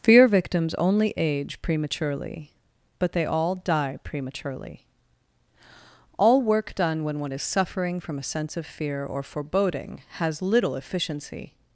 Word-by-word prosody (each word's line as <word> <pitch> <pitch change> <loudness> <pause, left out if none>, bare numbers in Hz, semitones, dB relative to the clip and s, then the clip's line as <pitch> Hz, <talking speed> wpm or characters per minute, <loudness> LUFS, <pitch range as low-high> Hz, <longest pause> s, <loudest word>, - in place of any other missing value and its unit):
Fear 240 +3 +11
victims 175 -6 +2
only 205 +5 +3
age 145 -3 -2
prematurely 155 -1 -3 0.5
but 180 - +1
they 170 -2 +1
all 160 +4 0
die 155 -7 -1
prematurely. 140 -1 -8 1.4
All 230 +6 +8
work 215 -4 +1
done 160 -4 0
when 150 -1 -3
one 145 -1 -5
is 135 +1 -5
suffering 180 -2 -1
from 155 -5 -7
a - - -10
sense 155 +2 -4
of 165 -2 -6
fear 145 -2 -5
or 140 0 -5
foreboding 150 0 -2 0.2
has 160 0 -2
little 225 +6 +3
efficiency. 150 +1 -6
160 Hz, 140 wpm, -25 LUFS, 145-185 Hz, 1.4 s, Fear